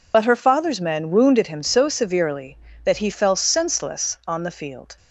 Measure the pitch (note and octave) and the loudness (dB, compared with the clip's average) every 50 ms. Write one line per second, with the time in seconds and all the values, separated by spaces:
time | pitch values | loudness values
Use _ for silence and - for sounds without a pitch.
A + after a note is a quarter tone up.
0 | _ _ - A3 G#3+ B3 A#3+ A3+ - C4 C4 D4+ D#4+ E4+ C4+ F#3+ F3 E3 D#3 D#3 | _ _ 2 2 4 4 0 2 4 2 2 2 0 -2 -4 -2 -4 -4 -2 -4
1 | D#3+ D#3+ E3+ G#3+ B3+ C#4 C4+ A3+ F#3+ - D#3+ D3+ D3 - - B3 C#4 D4+ - - | -4 0 2 4 6 6 4 4 2 0 -6 -8 -6 0 2 2 2 2 0 -4
2 | B3 F3+ F3+ F3+ E3+ D3+ C#3+ C#3 C3+ C3 - - - - - - - G3 F3+ - | -4 -2 0 0 0 -2 -4 -6 -12 -16 -20 -20 -20 -20 -20 -4 -2 -2 0 0
3 | G#3+ G3+ - - G#3+ G3 F#3+ F#3 - - - E4 E4+ - - - D3+ C3+ - - | -2 -4 0 2 2 2 2 2 0 0 0 0 0 -2 -4 -4 -6 -8 -8 -6
4 | - - - _ _ - E3 E3 E3+ F3 - - D#3 C#3+ C3 A#2+ C3 _ - _ | -6 -6 -6 _ _ -6 -6 -4 -6 -8 -8 -8 -12 -12 -12 -14 -18 _ -20 _
5 | _ _ | _ _